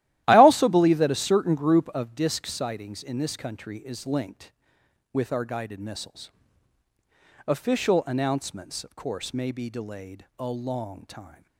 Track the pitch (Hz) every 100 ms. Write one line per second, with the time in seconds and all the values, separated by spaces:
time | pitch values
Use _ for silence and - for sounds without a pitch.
0 | _ _ - 202 285 - 254 175 170 156
1 | 151 135 - 196 180 147 147 165 - 139
2 | 117 117 160 - - - 123 110 104 101
3 | 139 123 151 - 127 107 - 107 131 120
4 | 131 143 95 - - _ _ _ _ _
5 | _ 135 120 127 117 117 110 101 104 101
6 | - - - _ _ _ _ _ _ _
7 | _ _ _ _ - 143 - 254 - 175
8 | - 127 139 139 - 101 87 - - -
9 | 139 95 - 123 127 123 120 117 107 101
10 | 95 98 - - 127 123 123 127 107 87
11 | - - 90 78 _